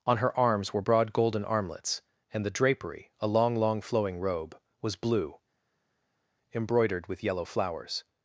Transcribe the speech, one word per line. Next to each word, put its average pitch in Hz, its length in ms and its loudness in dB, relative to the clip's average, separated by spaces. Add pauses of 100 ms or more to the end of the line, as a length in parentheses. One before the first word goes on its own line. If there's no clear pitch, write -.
On 120 120 4
her 120 200 0
arms 110 360 2
were 104 80 0
broad 113 320 2
golden 110 320 0
armlets, 98 560 -4 (320)
and 107 140 -4
the 104 40 -2
drapery, 101 600 -2 (100)
a 107 80 0
long 117 280 2
long 110 260 2
flowing 101 360 0
robe, 87 400 -4 (220)
was 107 160 -4
blue, 107 400 -2 (1160)
embroidered 113 540 2
with 95 160 -8
yellow 92 220 -2
flowers. 90 580 -4 (220)